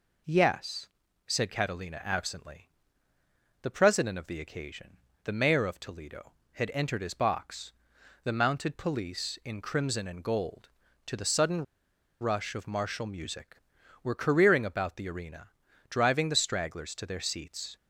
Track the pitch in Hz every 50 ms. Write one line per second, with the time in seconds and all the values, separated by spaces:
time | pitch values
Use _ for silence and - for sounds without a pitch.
0 | _ _ _ _ _ 156 156 180 180 135 - - - - - - - _ _ _
1 | _ _ _ _ _ - - - 117 101 - - 104 95 90 87 95 87 80 -
2 | - 101 95 92 - - - 82 69 73 73 85 - _ _ _ _ _ _ _
3 | _ _ _ _ _ _ _ _ _ _ _ _ - 127 - - 185 208 202 -
4 | 143 110 95 90 82 - 90 78 - - - 90 76 71 - - - - - _
5 | _ _ _ _ _ - 104 107 123 147 160 143 110 92 85 - - - 87 -
6 | 76 - - - - - _ _ _ _ _ - 120 107 - 143 147 143 135 101
7 | 95 87 - - 127 110 90 - - - - - - - _ _ _ _ _ _
8 | - - - _ _ 120 113 117 117 127 143 139 - - 156 - - 180 151 120
9 | 95 87 90 - - - - - _ 123 110 101 - - - 147 143 135 123 113
10 | 98 92 87 87 82 113 113 107 90 - - - - _ _ _ _ _ _ _
11 | _ - - 101 101 - - - 156 160 175 170 143 _ _ _ _ _ _ _
12 | _ _ _ _ 117 113 107 104 - - - 110 - - 104 101 101 101 - -
13 | 117 107 98 87 82 85 - 76 73 _ - _ _ _ _ _ _ - - -
14 | _ 123 117 - - 151 143 156 185 202 185 135 110 98 - 101 95 85 _ -
15 | 98 92 85 90 85 82 80 80 - - _ _ _ _ _ _ _ _ - 127
16 | 117 123 131 147 156 156 151 - - - - 95 85 82 - 85 78 - - -
17 | 104 90 95 92 - - - 85 78 - - - - - - _ _